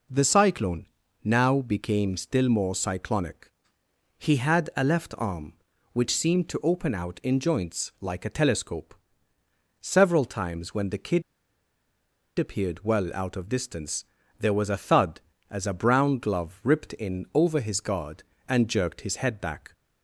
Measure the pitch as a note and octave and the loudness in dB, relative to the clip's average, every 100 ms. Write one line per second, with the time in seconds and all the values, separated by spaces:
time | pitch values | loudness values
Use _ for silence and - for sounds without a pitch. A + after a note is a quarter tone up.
0 | _ C3 C#3 G3+ G#3 - G2 E2 - _ | _ 0 4 6 4 2 -4 -4 -10 _
1 | _ _ G#2 A#2+ B2+ C#3 B2 G2+ - G#2 | _ _ 2 4 4 2 0 -4 0 0
2 | G2+ F#2 - C3 C3 A2 F#2+ F#2+ - F#2+ | 0 -2 -2 2 4 2 2 -2 -4 -4
3 | - G#2 E2 - - _ _ _ _ _ | -2 -2 -2 -10 -20 _ _ _ _ _
4 | _ _ - C#3+ C#3 E3+ D3 - C3+ E3+ | _ _ 0 2 4 0 0 -2 0 0
5 | - - G#2+ E2+ D2+ - _ _ _ A#2+ | -2 -6 -4 -4 -8 -16 _ _ _ -2
6 | A#2+ - D#3+ F3+ - - D#3 F3+ D#3+ G2 | 0 0 2 0 0 -2 -2 0 -2 -4
7 | F2 - C3 C3 D#3+ C#3 E2+ - - _ | -6 -6 0 0 2 0 -2 -6 -10 _
8 | F#2+ F2+ G#2+ - D3+ G#2+ - E2+ - - | -8 -6 -8 0 2 2 -4 -10 -10 -20
9 | _ _ _ _ _ _ _ _ - F3+ | _ _ _ _ _ _ _ _ 0 4
10 | G3 E3+ A#2+ - F2 E2+ F2 G#2+ G2+ G2+ | 6 4 0 -4 -4 -4 -6 -4 -2 -4
11 | - F3 - _ _ _ _ _ _ _ | -2 -2 -2 _ _ _ _ _ _ _
12 | _ _ _ - A#2+ - F#2+ E2 G#2 A2 | _ _ _ -6 -4 -2 -4 -2 0 0
13 | F2+ - F#2 G2 F#2 B2+ - E2 D2+ - | 0 -4 -6 -8 -6 -6 -6 -10 -8 -10
14 | - _ _ _ A2 G2+ G2+ G2 - D#3 | -10 _ _ _ 0 0 0 -4 2 2
15 | F2+ E2 _ _ _ G2+ G2 F2+ A#2 C3 | 2 -4 _ _ _ -6 -6 0 4 4
16 | C#3+ C3 A2 F#2 E2+ - B2 D#3 - - | 2 0 -2 -2 -4 -4 0 0 0 -8
17 | G2+ F#2 - C#3+ E3+ D#3 A2 G2 - F#2+ | -6 -6 -2 2 2 0 -2 -6 -4 -4
18 | D2+ D#2+ - _ - B2+ A#2 A2 F2 - | -4 -14 -20 _ -2 2 2 2 0 -4
19 | - - C3 G#2+ E2 D2+ - _ _ _ | -8 -4 -4 -4 -8 -8 -16 _ _ _